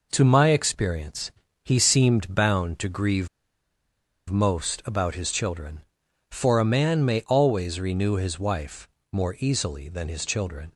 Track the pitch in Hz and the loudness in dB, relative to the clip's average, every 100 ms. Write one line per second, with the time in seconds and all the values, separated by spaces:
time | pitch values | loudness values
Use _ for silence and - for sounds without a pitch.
0 | _ - 131 131 156 151 - - 98 82 | _ 4 6 6 6 2 0 -2 -4 -4
1 | 76 - - _ _ _ - 127 - 143 | -8 -10 -12 _ _ _ -2 2 4 4
2 | 127 120 90 95 107 95 85 85 101 90 | 4 4 0 0 2 2 -2 -4 -6 -2
3 | 104 98 90 _ _ _ _ _ _ _ | 0 0 -2 _ _ _ _ _ _ _
4 | _ _ - 98 101 85 - - - 101 | _ _ -4 0 2 0 -6 -8 -6 -4
5 | 87 85 87 - 104 82 76 78 _ _ | -4 -4 -6 -4 -4 -6 -12 -14 _ _
6 | _ _ _ - 131 117 110 127 151 160 | _ _ _ -2 2 4 4 2 2 2
7 | 131 113 - 131 143 104 90 87 95 92 | 2 0 2 4 4 2 -4 -4 -2 0
8 | 104 98 92 85 101 90 73 - - _ | 0 0 -2 -4 -4 -4 -6 -14 -20 _
9 | _ 98 90 - 135 131 85 71 71 85 | _ -2 -2 -2 -2 -2 -4 -8 -10 -8
10 | 82 80 - 117 92 71 80 | -6 -6 -4 -4 -4 -8 -14